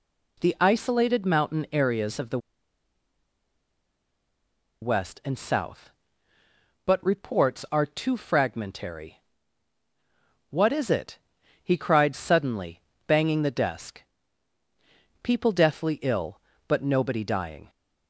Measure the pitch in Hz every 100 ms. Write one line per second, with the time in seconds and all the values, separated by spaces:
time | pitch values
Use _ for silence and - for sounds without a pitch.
0 | _ _ _ _ 175 - 185 226 - 240
1 | 233 233 190 160 151 156 147 151 131 113
2 | 107 - 120 127 _ _ _ _ _ _
3 | _ _ _ _ _ _ _ _ _ _
4 | _ _ _ _ _ _ _ _ 113 107
5 | 92 - - 131 - 117 87 - - _
6 | _ _ _ _ _ _ _ _ - 185
7 | 185 202 - 214 135 - - 151 147 -
8 | - 247 - 151 131 113 98 - 90 82
9 | 78 _ _ _ _ _ _ _ _ _
10 | _ _ _ _ _ 147 214 294 247 123
11 | - - _ _ _ _ - 180 - 156
12 | 147 135 - 170 139 110 87 85 _ _
13 | - 151 160 156 147 127 101 80 - -
14 | _ _ _ _ _ _ _ _ _ _
15 | _ _ - 240 233 175 160 - 160 151
16 | 139 107 82 - _ _ _ 151 139 135
17 | 131 113 104 101 85 76 - _ _ _